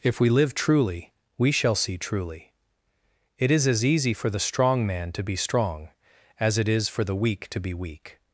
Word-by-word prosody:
If 125 -3 0
we 120 -1 +5
live 135 +1 +3
truly, 125 - +1 0.2
we 125 +4 +3
shall 125 -6 +2
see 95 -1 0
truly. 85 -5 -7 0.8
It 130 +2 +1
is 155 -3 +4
as 120 -2 +2
easy 135 -4 +3
for 110 +2 -3
the 105 - -4
strong 130 +4 +2
man 90 -3 -5
to 105 - -6
be 100 -1 -5
strong, 90 -5 -2 0.5
as 110 0 +2
it 110 -1 0
is 110 -1 +1
for 115 - -2
the 100 -1 -4
weak 105 -1 -2
to - - -5
be 90 -1 -6
weak. 85 -3 -12
110 Hz, 200 wpm, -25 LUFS, 95-125 Hz, 0.8 s, we